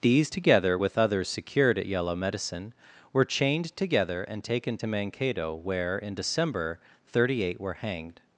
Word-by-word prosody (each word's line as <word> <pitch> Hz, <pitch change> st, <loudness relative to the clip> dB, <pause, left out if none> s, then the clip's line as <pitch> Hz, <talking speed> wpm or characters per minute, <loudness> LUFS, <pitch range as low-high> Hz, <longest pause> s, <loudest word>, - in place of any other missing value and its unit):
These, 135 Hz, +4 st, +5 dB
together 95 Hz, -, +5 dB
with 100 Hz, +3 st, -1 dB
others 105 Hz, -4 st, +3 dB
secured 125 Hz, -7 st, +2 dB
at -, -, -2 dB
Yellow 90 Hz, -3 st, -2 dB
Medicine 95 Hz, +2 st, -4 dB, 0.4 s
were 135 Hz, 0 st, +6 dB
chained 155 Hz, +6 st, +1 dB
together 145 Hz, -, +1 dB
and 105 Hz, 0 st, -9 dB
taken 120 Hz, +1 st, -2 dB
to 115 Hz, -, -6 dB
Mankato, 105 Hz, -3 st, -2 dB
where, 90 Hz, +2 st, -3 dB
in 105 Hz, -1 st, -8 dB
December, 95 Hz, -, -1 dB, 0.3 s
thirty 120 Hz, -1 st, +3 dB
eight 90 Hz, +1 st, -4 dB
were 95 Hz, -1 st, -4 dB
hanged. 85 Hz, -7 st, -8 dB
105 Hz, 160 wpm, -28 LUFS, 90-125 Hz, 0.4 s, were